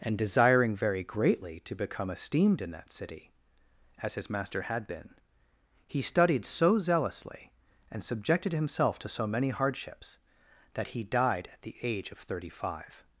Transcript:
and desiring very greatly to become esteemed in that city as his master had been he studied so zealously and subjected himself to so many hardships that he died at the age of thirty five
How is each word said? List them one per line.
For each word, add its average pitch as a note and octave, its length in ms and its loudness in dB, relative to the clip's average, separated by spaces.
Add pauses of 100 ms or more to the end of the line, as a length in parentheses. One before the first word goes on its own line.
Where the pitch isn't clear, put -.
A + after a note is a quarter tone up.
and A2 140 0
desiring A#2+ 580 6
very F#2+ 280 0
greatly F#2+ 560 0
to - 160 -8
become G2 340 -4
esteemed D#3 500 2
in F2 120 -4
that E2 200 -14
city - 400 -12 (680)
as A2 140 -4
his G#2 160 -8
master G2+ 320 -4
had A2+ 240 -6
been D#2+ 240 -10 (760)
he C#3 140 -4
studied E3+ 420 4
so F#3+ 360 4
zealously E3 760 -2 (380)
and G#2 120 -6
subjected D#3+ 500 0
himself D3+ 460 0
to - 100 -10
so A2 180 -2
many A#2+ 220 0
hardships - 680 -4 (560)
that G#2+ 140 -2
he A#2 160 -6
died A2+ 500 0
at - 80 -20
the A2 220 -12
age A2 280 -4
of G2 60 -16
thirty F2+ 320 -6
five - 540 -8 (160)